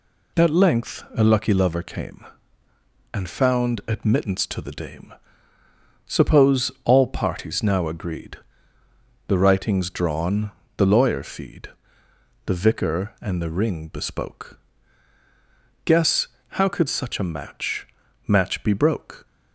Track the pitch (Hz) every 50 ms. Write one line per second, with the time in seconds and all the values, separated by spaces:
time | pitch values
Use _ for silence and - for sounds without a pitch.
0 | _ _ _ _ _ _ _ - 170 165 147 175 196 180 127 117 123 - - -
1 | - - 254 - 107 110 110 104 - - 101 92 92 90 82 85 - - - 92
2 | 67 50 - - - - - _ _ _ _ _ _ _ _ _ _ _ _ _
3 | _ _ - 101 95 87 - - 135 127 127 123 123 120 120 - - - 107 -
4 | - 110 117 143 - 104 92 - - - - - 78 - - - 82 71 80 -
5 | - - - - _ _ _ _ _ _ _ _ _ _ _ _ _ _ _ _
6 | _ - - - 143 - 156 147 135 139 139 127 - - - _ _ - 127 135
7 | 131 127 - - 110 92 82 - - 85 80 - 110 104 98 92 85 78 82 82
8 | - 87 80 73 - - - - _ _ _ _ _ _ _ _ _ _ _ _
9 | _ _ _ _ _ - 101 90 95 95 95 95 - - 101 92 87 87 _ -
10 | 90 82 76 78 82 90 101 104 107 104 _ _ _ _ _ - 101 95 101 117
11 | 135 123 76 69 71 - - - 73 58 57 - - - - _ _ _ _ _
12 | _ _ _ _ _ _ _ _ _ - 92 87 92 110 110 - 104 82 80 87
13 | 101 107 _ _ - 104 90 87 85 82 80 90 110 113 90 80 80 78 - 76
14 | - - - - 60 50 - _ - - - _ _ _ _ _ _ _ _ _
15 | _ _ _ _ _ _ _ _ _ _ _ _ _ _ _ _ _ - 160 170
16 | 160 - - - - - _ _ _ _ - - 190 190 - - 165 - - -
17 | 139 123 - - 98 87 80 73 71 - - _ - - - - - _ _ _
18 | _ _ _ _ _ - 101 98 90 87 - - _ 107 101 107 147 160 147 -
19 | _ - - - - _ _ _ _ _